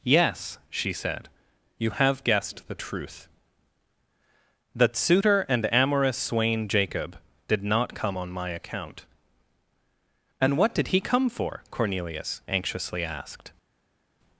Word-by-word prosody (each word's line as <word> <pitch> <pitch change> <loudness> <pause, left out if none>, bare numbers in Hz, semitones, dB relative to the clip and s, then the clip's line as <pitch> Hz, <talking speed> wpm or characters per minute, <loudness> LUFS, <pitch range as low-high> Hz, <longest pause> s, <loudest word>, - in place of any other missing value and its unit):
"Yes," - - +3
she - - -1
said, - - -5 0.5
"you 115 -1 -1
have 135 +5 +2
guessed 105 -3 0
the - - -6
truth; - - -9 1.5
that - - +4
suitor 200 +3 +5
and 120 -9 0
amorous 135 +1 +4
swain, 115 -3 0
Jacob, 100 -3 0 0.3
did 105 -2 +1
not 110 +4 +1
come 100 -3 -3
on 90 -1 -6
my 90 0 -5
account." 85 -1 -8 1.4
"And 135 +1 +3
what 220 +8 +3
did - - 0
he 185 0 +3
come 250 +4 +2
for?" 235 - -5
Cornelius 95 -8 -3
anxiously 90 -1 -2
asked. 80 -2 -9
115 Hz, 120 wpm, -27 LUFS, 100-140 Hz, 1.5 s, suitor